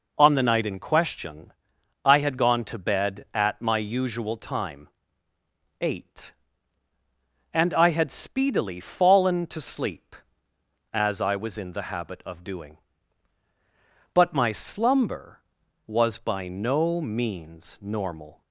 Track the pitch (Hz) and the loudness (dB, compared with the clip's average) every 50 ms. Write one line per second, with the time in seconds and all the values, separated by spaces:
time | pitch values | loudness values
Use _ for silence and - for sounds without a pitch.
0 | _ _ _ - 147 151 147 135 127 123 113 113 104 107 98 95 - - 156 160 | _ _ _ 6 6 6 6 4 2 4 2 2 0 -2 -6 -6 -2 2 2 2
1 | 170 - - - - 82 76 76 - - _ _ _ _ _ _ _ _ _ _ | 2 0 -6 -10 -10 -12 -12 -14 -18 -20 _ _ _ _ _ _ _ _ _ _
2 | _ 139 143 147 143 147 131 123 127 120 120 120 113 - - 104 87 104 101 95 | _ 6 6 6 4 0 0 2 4 4 4 2 0 -6 -8 -6 -2 0 2 2
3 | 101 101 98 98 - _ - 110 104 107 - _ 120 117 110 110 107 104 117 127 | 2 0 -2 -6 -16 _ -2 0 0 0 -2 _ -2 0 0 0 -2 -4 -4 -4
4 | 131 123 104 120 110 107 113 113 - - 139 117 101 82 71 71 73 _ _ _ | -4 -4 -4 -4 -4 -6 -6 -8 -8 -6 -4 -4 -4 -6 -8 -14 -20 _ _ _
5 | _ _ _ _ _ _ _ _ _ _ _ _ _ _ _ _ 180 165 113 - | _ _ _ _ _ _ _ _ _ _ _ _ _ _ _ _ -4 -4 -4 -6
6 | - _ _ - - - _ _ _ _ _ _ _ _ _ _ _ _ _ _ | -10 _ _ -20 -20 -20 _ _ _ _ _ _ _ _ _ _ _ _ _ _
7 | _ _ _ _ _ _ _ _ _ _ - 160 165 175 160 156 170 175 151 170 | _ _ _ _ _ _ _ _ _ _ 0 0 2 2 4 4 4 4 4 2
8 | 165 - - - - - _ 269 269 139 220 175 117 98 90 90 - - - - | -2 -2 -2 -10 -10 -6 _ -2 -2 0 0 -2 -2 -2 -6 -8 -10 -14 -2 2
9 | 180 180 196 196 185 185 180 175 175 160 - 160 - - - - 139 107 82 - | 6 6 6 6 6 2 0 0 -4 -6 -8 -10 -10 -10 -6 -4 -4 -4 -4 -8
10 | _ _ - - _ _ _ _ _ _ _ _ _ _ _ _ _ _ - 110 | _ _ -20 -20 _ _ _ _ _ _ _ _ _ _ _ _ _ _ -2 0
11 | 107 104 101 95 101 95 101 101 101 113 - 110 95 92 87 101 92 - 98 87 | 0 0 0 0 0 0 0 0 -2 -6 -6 -6 -8 -6 -6 -8 -6 -6 -6 -6
12 | 85 - 92 - - 98 87 85 90 104 95 87 78 73 76 _ _ _ _ _ | -6 -8 -10 -10 -10 -12 -12 -10 -8 -8 -8 -8 -10 -12 -16 _ _ _ _ _
13 | _ _ _ _ _ _ _ _ _ _ _ _ _ _ _ _ _ _ _ _ | _ _ _ _ _ _ _ _ _ _ _ _ _ _ _ _ _ _ _ _
14 | _ _ _ 180 175 175 - 147 123 113 107 - - - - 202 226 247 277 277 | _ _ _ 4 4 4 4 2 2 2 0 -4 -8 -10 -4 0 2 2 4 2
15 | 247 139 92 69 71 90 - _ _ _ _ _ _ _ _ _ _ - 107 117 | 2 0 -4 -8 -10 -16 -20 _ _ _ _ _ _ _ _ _ _ -2 2 2
16 | 117 117 107 - - 117 101 95 92 90 90 98 104 120 135 151 165 170 170 175 | 2 2 2 -2 -4 -2 -2 -2 -4 -6 -6 -4 -2 0 0 2 0 0 0 -2
17 | 160 117 107 117 120 113 98 85 80 78 82 80 - - - - 101 101 107 107 | -4 -4 -2 -2 -2 -2 -4 -6 -10 -14 -16 -16 -16 -18 -16 -12 -8 -4 -4 -2
18 | 98 92 82 78 76 78 78 _ _ _ | -2 -4 -6 -8 -12 -16 -18 _ _ _